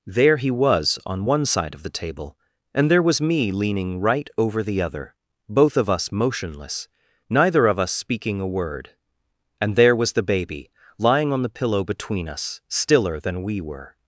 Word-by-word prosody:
There 125 Hz, +10 st, +4 dB
he 135 Hz, -1 st, -2 dB
was 125 Hz, -, +3 dB
on 95 Hz, +3 st, -5 dB
one 145 Hz, +4 st, +2 dB
side 90 Hz, -, 0 dB
of -, -, -20 dB
the -, -, -8 dB
table 75 Hz, -3 st, -9 dB, 0.4 s
and 140 Hz, +3 st, +2 dB
there 175 Hz, +1 st, +5 dB
was 165 Hz, -4 st, +3 dB
me 150 Hz, -8 st, 0 dB
leaning 95 Hz, -2 st, -3 dB
right 115 Hz, +9 st, 0 dB
over 110 Hz, 0 st, 0 dB
the 100 Hz, -3 st, -3 dB
other, 75 Hz, -5 st, -7 dB, 0.3 s
both 140 Hz, +6 st, +4 dB
of 105 Hz, -, +1 dB
us 95 Hz, -3 st, 0 dB
motionless, 95 Hz, -, -4 dB, 0.4 s
neither 155 Hz, +9 st, +4 dB
of 100 Hz, -2 st, +2 dB
us 90 Hz, -1 st, 0 dB
speaking 110 Hz, -4 st, -2 dB
a 95 Hz, -, -4 dB
word; 90 Hz, -5 st, -6 dB, 0.7 s
and 105 Hz, -1 st, -1 dB
there 120 Hz, 0 st, +7 dB
was 120 Hz, 0 st, +1 dB
the -, -, +1 dB
baby 90 Hz, -8 st, -4 dB, 0.3 s
lying 135 Hz, +6 st, +3 dB
on 130 Hz, -, -1 dB
the 125 Hz, -, -2 dB
pillow 105 Hz, -3 st, -2 dB
between 100 Hz, -4 st, -6 dB
us, 75 Hz, -, -6 dB
stiller 80 Hz, -2 st, +3 dB
than 90 Hz, +3 st, -5 dB
we 100 Hz, +1 st, -5 dB
were. 75 Hz, -5 st, -12 dB
105 Hz, 185 wpm, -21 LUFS, 90-125 Hz, 0.7 s, there